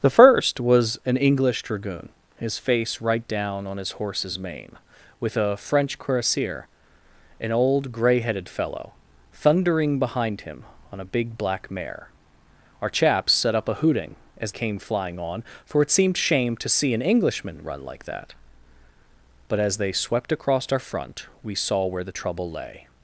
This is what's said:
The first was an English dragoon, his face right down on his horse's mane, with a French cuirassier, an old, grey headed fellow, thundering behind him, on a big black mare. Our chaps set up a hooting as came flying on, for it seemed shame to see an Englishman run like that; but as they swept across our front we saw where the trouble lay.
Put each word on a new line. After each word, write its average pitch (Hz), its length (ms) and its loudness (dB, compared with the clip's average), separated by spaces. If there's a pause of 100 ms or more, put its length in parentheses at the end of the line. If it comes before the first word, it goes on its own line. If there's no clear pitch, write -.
The 139 80 4
first - 500 8
was 120 460 4
an 127 100 2
English 135 460 2
dragoon, 101 480 -8 (300)
his 113 180 -4
face 117 440 0
right 113 260 -2
down 101 400 -4
on 98 100 -8
his 95 140 -8
horse's 95 480 -6
mane, 71 340 -10 (460)
with 117 180 -2
a 104 200 2
French 143 420 0
cuirassier, 120 680 -2 (720)
an 113 120 -4
old, 131 400 2
grey 120 280 4
headed 104 300 -4
fellow, - 440 -6 (460)
thundering 156 600 4
behind 117 420 -2
him, 73 240 -14 (260)
on 95 80 -10
a 95 160 -8
big 117 220 -2
black 95 340 -4
mare. 80 380 -10 (720)
Our 107 80 -2
chaps 123 420 2
set 110 240 2
up 110 140 0
a 107 60 -2
hooting 131 420 0 (200)
as 110 140 -4
came 104 280 -4
flying 92 400 -4
on, 87 240 -6 (240)
for 147 140 2
it 143 100 0
seemed 185 240 4
shame 123 400 0
to - 140 -8
see 131 240 2
an 113 80 0
Englishman 139 600 0
run 71 220 -8
like 67 220 -12
that; - 300 -10 (1120)
but 104 120 0
as 104 180 0
they 98 140 -2
swept - 400 -2
across 135 400 0
our 135 80 0
front - 460 -8 (160)
we 104 140 -8
saw 95 320 0
where 92 160 -4
the 92 140 -10
trouble 87 340 -6
lay. 65 340 -12 (180)